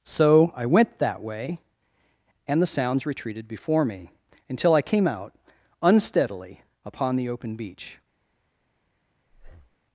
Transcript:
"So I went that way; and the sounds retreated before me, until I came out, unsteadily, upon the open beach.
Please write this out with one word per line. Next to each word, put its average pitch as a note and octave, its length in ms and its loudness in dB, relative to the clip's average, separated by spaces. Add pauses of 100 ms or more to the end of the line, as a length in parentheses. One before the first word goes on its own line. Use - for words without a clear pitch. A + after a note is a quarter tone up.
"So D#3 520 4
I A#2+ 100 -6
went F#3 340 2
that G2 220 -4
way; A2 380 -10 (880)
and D3 140 0
the F3 60 2
sounds C3 380 -4
retreated A2+ 420 -10
before D3+ 380 -2
me, F#2 240 -10 (400)
until E3 240 2
I D3+ 80 4
came G#3 260 0
out, G#2 260 -6 (500)
unsteadily, A#2+ 800 2 (220)
upon B2+ 340 -4
the B2 120 -4
open A#2+ 260 -8
beach. G#2 440 -14 (2000)